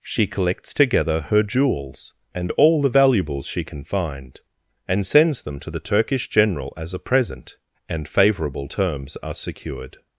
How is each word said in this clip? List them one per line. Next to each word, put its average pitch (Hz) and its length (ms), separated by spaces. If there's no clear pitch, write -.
She - 260
collects - 460
together 80 480
her 104 220
jewels 101 680
and 90 180
all 156 300
the 139 80
valuables 110 560
she - 180
can 71 200
find, 69 560
and 95 180
sends 156 380
them 71 160
to 80 120
the 80 100
Turkish 110 480
general 90 480
as 82 160
a 92 60
present, 107 580
and 80 180
favorable 76 600
terms 73 560
are 78 100
secured. 67 680